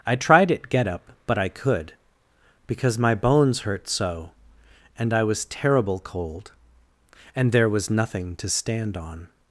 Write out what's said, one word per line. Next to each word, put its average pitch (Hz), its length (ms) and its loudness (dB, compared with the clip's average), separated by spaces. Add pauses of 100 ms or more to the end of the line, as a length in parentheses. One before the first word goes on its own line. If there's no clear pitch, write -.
I 120 100 0
tried 170 360 6
at - 180 -4
get 123 180 0
up 85 240 -8 (160)
but 117 100 0
I 95 120 -2
could 90 440 -2 (720)
because 120 300 -2
my 117 180 2
bones 131 460 2
hurt 101 280 -6
so 85 420 -4 (680)
and 117 160 0
I 113 100 4
was 107 220 0
terrible 113 540 0
cold 87 520 -10 (840)
and 127 160 2
there 113 180 4
was 104 200 -2
nothing 101 460 -2
to 98 140 -8
stand 110 480 -4
on. 82 320 -12 (220)